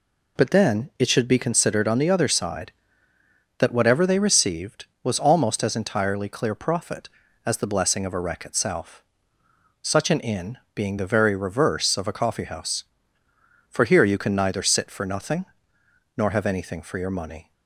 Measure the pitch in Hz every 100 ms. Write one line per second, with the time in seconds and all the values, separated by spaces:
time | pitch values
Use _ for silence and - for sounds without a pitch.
0 | _ _ _ - 135 190 180 104 135 _
1 | 127 - 123 127 123 113 113 107 107 117
2 | 156 190 131 - 87 85 - _ _ _
3 | _ _ _ _ _ _ 123 120 117 135
4 | 185 190 202 - 101 82 98 - - _
5 | 127 - 151 165 113 - 113 113 107 104
6 | 98 101 101 - 113 104 - 170 - -
7 | - _ _ _ - 113 104 98 90 101
8 | 95 92 87 80 - - 110 85 - -
9 | _ _ _ _ _ _ _ _ - 156
10 | - 160 123 101 90 127 _ - 101 98
11 | 95 110 110 98 98 107 147 78 - -
12 | 98 - 117 - 90 85 - - - _
13 | _ _ _ _ _ _ _ - 120 180
14 | 104 101 - 98 95 95 - - - -
15 | 98 98 - 160 190 _ _ _ _ _
16 | _ - 104 104 101 95 - 85 - 95
17 | 92 95 80 76 _ _